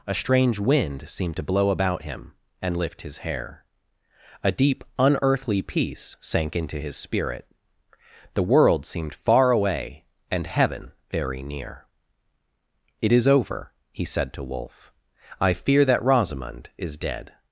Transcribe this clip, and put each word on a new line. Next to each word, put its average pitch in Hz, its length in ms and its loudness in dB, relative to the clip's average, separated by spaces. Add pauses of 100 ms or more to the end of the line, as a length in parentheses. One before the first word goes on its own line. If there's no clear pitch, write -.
A 98 80 -2
strange 131 440 2
wind 90 480 0
seemed 85 280 -2
to 85 80 -4
blow 98 260 2
about 92 340 0
him 60 320 -10 (280)
and 90 160 -2
lift 85 240 -4
his 73 180 -8
hair; 65 460 -8 (760)
a 98 80 2
deep, 135 320 0 (140)
unearthly 131 640 2
peace - 600 -4
sank 78 340 0
into 78 240 -4
his 73 180 -4
spirit; 71 500 -4 (880)
the 101 80 2
world 95 440 4
seemed 80 280 -4
far 127 360 4
away 85 540 -2 (260)
and 87 160 -2
heaven 76 460 -2 (180)
very 67 320 -4
near. 69 440 -10 (1160)
"It 107 100 2
is 120 140 6
over," 135 460 2 (180)
he - 140 -6
said 73 300 -2
to 73 100 -8
Wulf. 64 480 -10 (480)
"I 95 140 4
fear 139 300 4
that 127 180 2
Rosamund 69 760 0
is 76 200 -6
dead." 58 340 -6 (200)